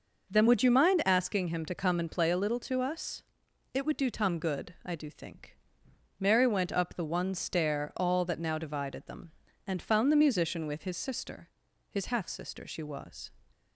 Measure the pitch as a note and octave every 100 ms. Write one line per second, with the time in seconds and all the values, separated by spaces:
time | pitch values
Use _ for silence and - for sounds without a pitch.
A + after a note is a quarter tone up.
0 | _ _ _ G3+ A3 A#3 B3+ B3 E4+ F#4+
1 | - F#3 - G3 F3 E3 D#3 F3 F#3+ F3
2 | E3+ - E3 F3+ G#3 A#3+ - B3+ B3+ E4
3 | - - _ _ _ _ _ C4 C#4+ D4
4 | C4+ - G3+ E3+ D#3+ C#3+ - - - E3+
5 | D3 - G#2+ - - _ _ _ - _
6 | _ _ F#3+ A3 B3+ G3+ F3+ - F3+ -
7 | D#3 E3+ F#3+ F#3 - F3+ D#3 D3 D3 -
8 | F3+ F3+ F3 D3 D#3+ D#3 D3+ D3 C#3 C3+
9 | - - E3 - _ _ - F#3 - G#3+
10 | C4 D4+ D4+ G3+ E3 E3+ D#3 D3 F#3+ F3
11 | - B3 - E3+ E3+ _ _ _ _ G3+
12 | - A#3+ - - - - - - D3+ C#3+
13 | - - - - _ _ _